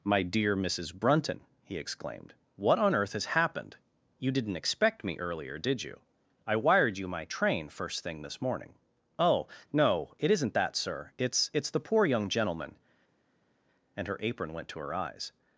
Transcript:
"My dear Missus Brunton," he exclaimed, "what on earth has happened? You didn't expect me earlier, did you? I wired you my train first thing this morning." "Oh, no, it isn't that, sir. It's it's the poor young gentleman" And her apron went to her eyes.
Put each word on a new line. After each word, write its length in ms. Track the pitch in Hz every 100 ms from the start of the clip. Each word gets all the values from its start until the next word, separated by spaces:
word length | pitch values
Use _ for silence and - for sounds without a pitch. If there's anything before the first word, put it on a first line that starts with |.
"My 200 | 95 101
dear 320 | 90 107 104
Missus 380 | 98 92 - 82
Brunton," 480 | 95 117 156 - - - _
he 140 | _ 87
exclaimed, 560 | - - 71 52 50 - _
"what 240 | - 101 185
on 160 | 208
earth 180 | 131 101
has 240 | 110 - 160
happened? 400 | 165 - 52 - _ _ _ _
You 140 | 127
didn't 240 | 135 107
expect 480 | 85 - - 220 -
me 160 | 95 -
earlier, 400 | 87 82 67 76
did 240 | 120 135
you? 160 | 69 - _ _ _ _ -
I 80 |
wired 420 | 110 135 190 127 98
you 100 | 92
my 180 | 85
train 440 | 82 - 208 110 73
first 320 | - 85 -
thing 220 | 87 78
this 180 | 73 -
morning." 320 | 127 90 - - _ _ _ -
"Oh, 280 | 175 127 - - -
no, 440 | 147 135 90 73 -
it 140 | 151
isn't 240 | 202 123
that, 200 | - 92
sir. 360 | - 95 71 73 -
It's 320 | 127 - -
it's 160 | 151 -
the 160 | 151
poor 220 | - 220 185
young 220 | 117 101
gentleman" 500 | 110 104 82 71 - _ _ _ _ _ _ _ _ _ _ _ -
And 120 | 98
her 80 | 98
apron 320 | 110 117 82
went 160 | 82 71
to 100 | 82
her 140 | 71
eyes. 400 | 85 78 - - _ _